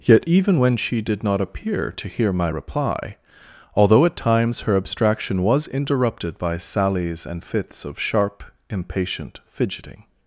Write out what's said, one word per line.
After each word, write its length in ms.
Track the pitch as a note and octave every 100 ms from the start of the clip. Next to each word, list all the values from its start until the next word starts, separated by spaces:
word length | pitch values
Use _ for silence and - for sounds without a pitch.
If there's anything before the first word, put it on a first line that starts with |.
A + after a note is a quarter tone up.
Yet 200 | - A2 -
even 340 | F3+ F#3+ E3
when 160 | B2+ A#2+
she 260 | - A#2
did 220 | G#2+ G#2
not 180 | G#2 G2
appear 500 | F#2+ - A3 E3 A#1
to 160 | - F#2
hear 240 | - G#2+
my 180 | F#2 E2+
reply, 720 | D2+ - D3 C3+ D2+ - - _ - - - _ -
although 300 | G#2 A2 E3+
at 100 | -
times 460 | A#2 A2+ A#2 A#2
her 140 | - G2
abstraction 680 | F2+ - A2+ F2+ - F#2+
was 260 | F#2 C#3 D3
interrupted 720 | C3+ C#3 C3+ A#2+ - E2+ D#2+
by 200 | F2 E2+
sallies 680 | - G#2+ G2 F#2 F2 E2 -
and 180 | E2+
fits 400 | - A2 - -
of 160 | D2+ C#2+
sharp, 440 | - G#2+ G2+ _ - _ _
impatient 720 | G2 E2+ G2 F2+ - C#2+ - _
fidgeting. 640 | - A2+ - - - _ _